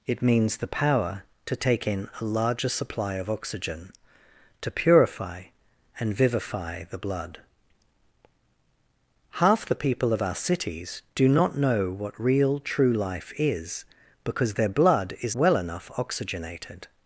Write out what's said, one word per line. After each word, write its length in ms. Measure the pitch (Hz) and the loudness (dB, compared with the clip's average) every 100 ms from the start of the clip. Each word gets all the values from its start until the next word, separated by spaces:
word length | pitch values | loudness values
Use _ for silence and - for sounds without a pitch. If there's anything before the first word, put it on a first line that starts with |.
| - | -4
It 140 | 117 | 0
means 360 | 123 117 110 - | 4 4 4 0
the 100 | - | -6
power 560 | - 147 135 87 98 - _ | 0 2 2 0 -6 -14 _
to 100 | - | -8
take 320 | 127 131 117 - | -2 2 2 0
in 200 | 98 101 - | -4 -6 -6
a 60 | |
larger 440 | 110 110 113 120 127 | -2 0 0 0 -4
supply 460 | - - - 101 | -4 -6 -4 -4
of 140 | 95 95 | -4 -4
oxygen 640 | 107 - 98 - 80 95 - _ _ _ _ _ _ | -4 -6 -8 -8 -8 -14 -20 _ _ _ _ _ _
to 100 | - | -8
purify 720 | - 165 170 123 - 95 90 92 _ _ _ _ - | -2 6 6 6 0 -10 -10 -16 _ _ _ _ -4
and 160 | 110 | -4
vivify 680 | 104 127 117 - 104 85 85 | 2 2 2 -4 -6 -6 -10
the 120 | 87 92 | -10 -8
blood. 420 | 101 90 82 78 _ _ _ _ _ _ _ _ _ _ _ _ _ _ _ _ _ _ _ | -4 -4 -6 -14 _ _ _ _ _ _ _ _ _ _ _ _ _ _ _ _ _ _ _
Half 300 | - 180 220 | 2 4 4
the 100 | - | 0
people 380 | - 139 123 120 | -2 0 0 0
of 80 | 107 | 0
our 140 | 98 | -2
cities 680 | 87 - 175 - 82 87 - _ | -2 -2 -2 -2 -8 -12 -14 _
do 120 | - 131 | 4 4
not 300 | 143 180 143 | 6 2 0
know 340 | 139 113 92 | 0 2 0
what 280 | 95 104 - | -2 -8 -2
real 400 | 120 135 139 143 | 2 4 2 0
true 320 | - - 131 | -4 2 4
life 420 | 113 95 90 - - | 4 -2 -6 -8 -2
is, 480 | 151 92 82 - - _ _ _ | -2 -2 -6 -12 -14 _ _ _
because 300 | - - 117 | -6 -2 -2
their 160 | 104 107 | 0 0
blood 460 | 101 180 135 95 - | 4 4 4 0 -6
is 140 | 117 | -6
well 220 | 117 170 131 | 0 2 2
enough 340 | 87 85 - - | -2 -8 -8 -6
oxygenated. 920 | 127 - 104 92 82 85 - 87 - _ | -6 -6 -8 -8 -8 -12 -14 -16 -18 _